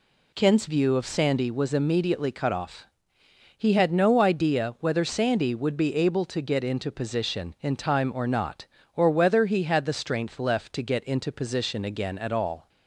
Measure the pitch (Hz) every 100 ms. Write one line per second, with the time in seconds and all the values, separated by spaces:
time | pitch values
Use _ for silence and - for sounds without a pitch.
0 | _ _ _ - 196 214 - 151 135 131
1 | 123 - 147 135 123 120 139 143 147 170
2 | 175 165 143 - 131 92 87 - - _
3 | _ _ _ _ _ _ 220 202 180 175
4 | 202 240 196 160 160 135 117 117 160 160
5 | 165 - 233 233 131 117 147 147 151 143
6 | 175 180 175 165 139 139 123 127 147 -
7 | 117 120 113 104 85 - 143 135 - 139
8 | 131 127 123 123 82 - - _ _ -
9 | 170 156 180 226 214 202 160 160 143 143
10 | - 120 117 - 127 113 - - 120 123
11 | - 135 147 - 120 127 117 110 101 104
12 | 95 98 113 113 92 82 _ _